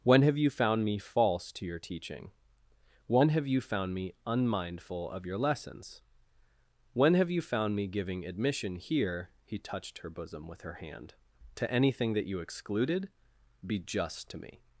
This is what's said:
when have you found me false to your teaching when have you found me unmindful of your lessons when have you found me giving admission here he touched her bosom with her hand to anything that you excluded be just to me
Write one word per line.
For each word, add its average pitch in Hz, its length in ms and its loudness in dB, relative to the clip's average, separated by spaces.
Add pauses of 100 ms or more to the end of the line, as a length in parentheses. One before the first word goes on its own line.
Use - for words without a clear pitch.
when 131 200 10
have 143 120 6
you 147 140 4
found 110 340 2
me 104 140 0
false 101 540 2
to - 140 -10
your 85 120 -6
teaching - 540 -10 (720)
when 131 240 6
have 151 160 2
you 131 160 2
found 95 320 -2
me 92 200 -4 (120)
unmindful 92 880 -2
of 92 160 -8
your 90 100 -4
lessons - 640 -4 (920)
when 139 200 6
have 180 160 4
you 175 100 0
found 110 360 0
me 101 100 0
giving 92 400 -4
admission 95 520 -2
here 90 520 -2 (160)
he 104 140 -6
touched - 400 -10
her 85 100 -10
bosom 80 380 -10
with 82 140 -14
her 82 120 -10
hand 78 400 -12 (400)
to - 180 -4
anything 123 420 2
that 107 120 0
you 95 140 -4
excluded 131 680 -2 (540)
be 110 140 -2
just 90 520 -4
to 82 100 -10
me - 220 -16 (200)